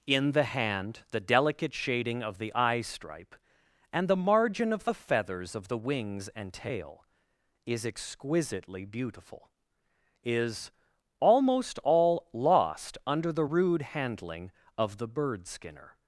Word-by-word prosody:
In 140 +1 +4
the 150 +1 +5
hand 110 -3 -2
the 115 - -1
delicate 140 - +3
shading 120 -2 -1
of 110 -3 -6
the 110 +1 -7
eye 120 -1 +3
stripe, 110 - -11 0.6
and 170 +4 +1
the 195 0 +4
margin 220 +3 +3
of 215 - -4
the 235 0 0
feathers 90 -4 -2
of 105 -4 -9
the 120 - -3
wings 110 -6 -4
and 105 -4 -12
tail, - - -9 0.6
is 120 0 -3
exquisitely 115 - -4
beautiful, 115 +2 -10 0.7
is 115 -2 -2 0.5
almost 255 +2 +5
all 170 +1 +4
lost 115 - +3
under 160 +5 0
the 160 -1 +1
rude 170 +1 +2
handling 95 - -7 0.2
of 105 -2 -2
the 120 - -5
bird 115 -7 -4
skinner." - - -14
120 Hz, 135 wpm, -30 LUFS, 110-165 Hz, 0.7 s, the